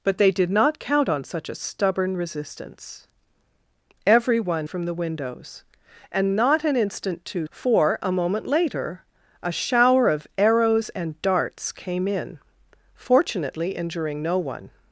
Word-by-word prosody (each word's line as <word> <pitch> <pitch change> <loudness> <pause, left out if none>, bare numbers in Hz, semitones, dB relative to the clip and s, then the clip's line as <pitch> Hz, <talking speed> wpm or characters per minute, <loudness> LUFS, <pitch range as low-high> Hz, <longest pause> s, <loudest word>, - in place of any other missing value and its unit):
But 195 -1 0
they 200 -2 +6
did 185 -1 0
not 250 +11 +3
count 290 -1 +1
on 145 -3 0
such 160 +3 -8
a - - -7
stubborn 190 -1 -1
resistance. 155 -4 -9 1.0
Every 235 +2 +6
one 165 -7 -3
from 170 +3 -6
the 175 - -3
windows, 160 -7 -7 0.5
and 195 0 +1
not 280 +9 +3
an 295 -4 +1
instant 190 -5 -2
too 165 -4 -4
for, 230 -11 +2
a - - -1
moment 185 +3 -1
later, 295 - -1 0.4
a 175 - -3
shower 245 - +4
of 150 0 0
arrows 225 +1 +4
and 160 -4 -7
darts 190 -2 -1
came 180 +1 -4
in, 200 -1 -4 0.6
fortunately 190 - +1
injuring 165 -3 -4
no 170 +3 0
one. 150 -8 -6
185 Hz, 145 wpm, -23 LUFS, 170-225 Hz, 1.0 s, they